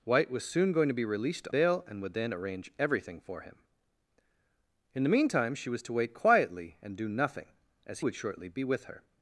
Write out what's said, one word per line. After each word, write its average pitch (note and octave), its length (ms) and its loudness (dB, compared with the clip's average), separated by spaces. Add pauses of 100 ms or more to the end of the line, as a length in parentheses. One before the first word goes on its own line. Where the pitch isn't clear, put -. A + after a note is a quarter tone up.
White B2+ 280 4
was B2+ 120 -4
soon F#3 280 2
going D#3 160 4
to C3+ 60 0
be A#2+ 120 0
released G#2+ 440 -4
bail F3 380 2
and G2+ 160 -8
would F#2+ 100 -6
then A2+ 200 -2
arrange F#2 460 -6
everything A#2+ 420 -2
for F2 240 -12
him. - 140 -20 (1400)
In C3 80 0
the C#3 60 4
meantime, F3+ 460 4
she - 140 -8
was A#2+ 140 -2
to A#2+ 100 -8
wait A#2 220 0
quietly F2+ 640 4
and G2+ 160 -10
do A2 120 -4
nothing, A#2 400 -2 (360)
as - 160 -10
would B2+ 140 -2
shortly F#2 340 -8
be C3+ 160 -6
with B2+ 200 -2
her. - 180 -16 (180)